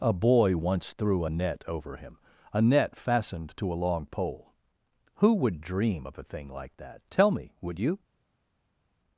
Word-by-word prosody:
A 115 -3 +3
boy 110 -2 +5
once 90 +3 -2
threw 95 -5 0
a 80 - -2
net 85 +2 -3
over - - -7
him, - - -18 0.3
a 105 - +2
net 130 +6 +4
fastened 105 -10 -2
to 95 - -3
a 85 0 -4
long 85 -4 -1
pole. - - -6 0.6
Who 215 +3 +6
would 90 - 0
dream 90 - -2
of 65 - -13
a - - -13
thing 70 -1 -11
like 65 -1 -12
that? - - -16
Tell 200 +2 +5
me. - - -7
Would 85 0 -7
you?" 160 - 0
95 Hz, 175 wpm, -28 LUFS, 85-115 Hz, 0.6 s, Who